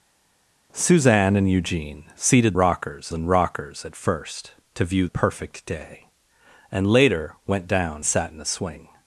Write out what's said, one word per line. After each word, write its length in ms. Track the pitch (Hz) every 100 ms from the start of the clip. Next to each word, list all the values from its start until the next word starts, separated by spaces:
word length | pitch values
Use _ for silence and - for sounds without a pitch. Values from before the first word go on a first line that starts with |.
| _ _ _ _ _ _ _
Suzanne 640 | - - 180 131 107 95
and 160 | 101 98
Eugene 540 | 92 82 87 76 73 -
seated 400 | - - 131 113
rockers 580 | 90 92 82 - 71 -
in 140 | 82 82
rockers 580 | 90 85 - 76 -
at 100 | 80
first 580 | - - 80 - - - _ _
to 100 | -
view 220 | 90 95 90
perfect 600 | - 98 - 76 - -
day 440 | 80 73 - _ _ _ _ _ - _
and 160 | 98 98
later 480 | 120 139 85 78 - -
went 220 | 98 87
down 360 | 95 82 76
sat 260 | 78 101 -
in 80 | 78
a 60 |
swing. 440 | 73 - 92 82 80 _